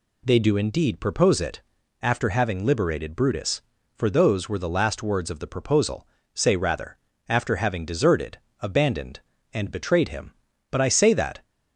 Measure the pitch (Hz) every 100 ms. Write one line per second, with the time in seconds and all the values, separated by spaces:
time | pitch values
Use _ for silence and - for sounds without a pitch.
0 | _ _ 123 120 110 101 107 160 151 85
1 | 104 - 185 - 76 - _ _ _ _
2 | 117 123 117 107 117 92 110 127 87 78
3 | 78 80 135 82 - - _ _ _ _
4 | 110 113 175 98 85 101 87 90 107 -
5 | 107 98 85 78 85 90 - 147 123 58
6 | _ _ _ - 123 95 87 76 57 -
7 | _ _ - 117 - 92 110 90 82 82
8 | 151 135 60 - _ _ 104 92 147 82
9 | 64 - _ _ _ 113 98 - - 175
10 | - 71 - _ _ _ _ 131 135 -
11 | 214 170 71 - _ _ _